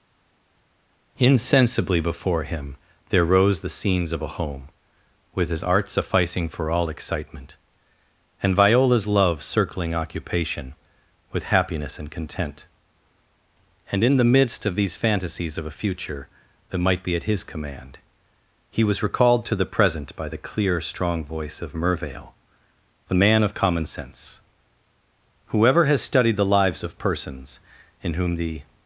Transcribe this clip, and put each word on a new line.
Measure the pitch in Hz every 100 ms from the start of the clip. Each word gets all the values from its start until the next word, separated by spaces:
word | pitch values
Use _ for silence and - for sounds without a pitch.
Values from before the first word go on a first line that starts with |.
| _ _ _ _ _ _ _ _ _ _ _ -
Insensibly | 127 131 - 139 123 - 92 87
before | 82 - 95 85
him | 78 80 71 69 _ _ _
there | 95
rose | 85 92 98 98
the | 92
scenes | - 101 90 85
of | 78
a | 78
home, | - 78 67 65 _ _ _ _ _ _
with | - 82
his | 80
art | 90 95 -
sufficing | - - 95 90 90 82
for | - 80
all | 85 82
excitement, | 78 - 78 73 71 67 - _ _ _ _ _ _ _ _
and | 98
Viola's | 92 101 120 131 123 101
love | 104 92 80
circling | - - 98 - 85
occupation | 82 80 98 - 87 80 - 67 - _ _ _ _ _
with | 92
happiness | - 98 87 80 73 -
and | 73
content; | - 78 - 76 71 - _ _ _ _ _ _ _ _ _ _ _ -
and | 98
in | 117 139
the | 120
midst | 135 127 - 107
of |
these | 90 98
fantasies | - 113 104 90 - 82 80
of |
a | 78 -
future | 104 92 - 71 69 _ _ _ _
that | 90
might | 90 92
be | -
at | 85
his | 107 104
command, | - - 73 69 69 - _ _ _ _ _ _ _
he | -
was | 107 101
recalled | 101 - 123 120 107
to |
the | 95
present | 92 - 98 82 73 -
by | 78
the | 78
clear, | - - 98 87
strong | - - 87 85
voice | 73 80 76 -
of | 78
Mervale, | 80 87 82 76 65 - _ _ _ _ _ _ _ _
the |
man | 92 101 110
of | 104
common | - 95 85 80
sense. | - 67 - - - _ _ _ _ _ _ _ _ _ _ _
Whoever | 107 113 151
has | 143 139
studied | - 135 117 101
the |
lives | 98 101 98 87
of | 87 -
persons | 101 82 - 65 65 - _ - - _
in | 90
whom | 80 87
the | 85 82 78 - _